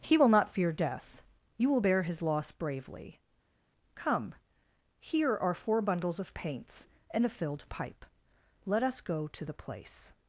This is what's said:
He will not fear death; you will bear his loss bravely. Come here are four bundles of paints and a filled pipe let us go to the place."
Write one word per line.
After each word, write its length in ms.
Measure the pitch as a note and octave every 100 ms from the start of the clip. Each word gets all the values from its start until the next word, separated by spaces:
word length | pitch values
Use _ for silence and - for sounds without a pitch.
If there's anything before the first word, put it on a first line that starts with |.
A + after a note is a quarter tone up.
He 160 | -
will 140 | D#4 B3+
not 200 | G#3+ -
fear 220 | - F3
death; 520 | D#3 D3+ B2+ - - - _ _ -
you 120 | B3+
will 120 | C4
bear 240 | G3+ F#3+
his 180 | E3+ E3
loss 300 | D#3+ D3+ D3
bravely. 680 | - D#3 C3+ C3+ - - - _ _ _ _ _ _ _ -
Come 400 | D#4 F#3+ G#2+ - _ _ _ _ _ _
here 360 | - D#4+ D4+ A3
are 200 | F3+ E3+
four 260 | - A3
bundles 380 | G3+ F3 F3 E3+
of 140 | F#3
paints 520 | - F3 B2+ - - - _ _
and 140 | -
a 60 | A#3
filled 340 | - D3+ D3 -
pipe 340 | - C3 - - _ _ _ _ _ F#3+
let 180 | G#3+
us 160 | C4 B3
go 260 | - D#3 D3+
to 200 | - D3+
the 80 |
place." 580 | - - G2 - - - _